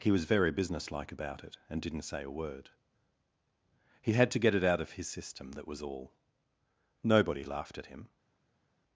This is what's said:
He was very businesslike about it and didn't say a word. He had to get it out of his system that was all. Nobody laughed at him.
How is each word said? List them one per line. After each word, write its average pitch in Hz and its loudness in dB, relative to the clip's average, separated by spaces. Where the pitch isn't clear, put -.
He 107 4
was 90 4
very 92 4
businesslike 78 -4
about 71 -8
it - -18
and 80 -4
didn't 78 -6
say 71 -8
a 69 -8
word. 71 -8
He 110 2
had 120 6
to 120 0
get 107 6
it 92 4
out 87 4
of 78 -8
his 87 -8
system - -12
that - -12
was 73 -8
all. 67 -10
Nobody 104 6
laughed 71 -8
at 73 -12
him. - -16